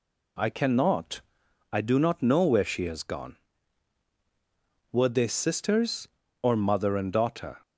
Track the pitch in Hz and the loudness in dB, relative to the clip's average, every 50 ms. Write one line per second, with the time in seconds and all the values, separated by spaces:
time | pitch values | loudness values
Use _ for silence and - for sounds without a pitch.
0 | _ _ _ _ _ _ _ - 104 110 - - 143 131 123 120 143 190 175 82 | _ _ _ _ _ _ _ -4 -4 -4 -2 -2 0 2 2 2 2 2 0 0
1 | - _ - - _ _ _ _ _ _ _ _ _ _ - 107 107 113 127 135 | -4 _ -16 -16 _ _ _ _ _ _ _ _ _ _ -4 -4 0 2 2 4
2 | 156 170 170 _ 135 120 135 165 190 165 120 104 92 - - - 90 82 80 78 | 4 2 0 _ 2 2 4 4 4 4 4 2 2 0 -4 -4 -4 -4 -6 -8
3 | - - 85 71 64 65 - _ _ _ _ _ _ _ _ _ _ _ _ _ | -8 -8 -8 -8 -8 -14 -16 _ _ _ _ _ _ _ _ _ _ _ _ _
4 | _ _ _ _ _ _ _ _ _ _ _ _ _ _ _ _ _ _ - 117 | _ _ _ _ _ _ _ _ _ _ _ _ _ _ _ _ _ _ 0 0
5 | 127 127 113 127 120 113 - - - 160 165 - - - 208 220 233 220 - - | 0 2 2 0 0 0 -2 -4 -4 -4 -4 -2 -2 0 0 0 0 -2 -6 -10
6 | - _ _ _ _ _ _ _ - 123 120 107 101 101 104 95 101 101 101 98 | -12 _ _ _ _ _ _ _ 0 0 2 2 2 2 0 2 0 0 0 0
7 | 95 95 90 110 113 117 - - - 73 60 - _ _ _ | -2 0 0 0 0 0 -4 -10 -14 -14 -14 -16 _ _ _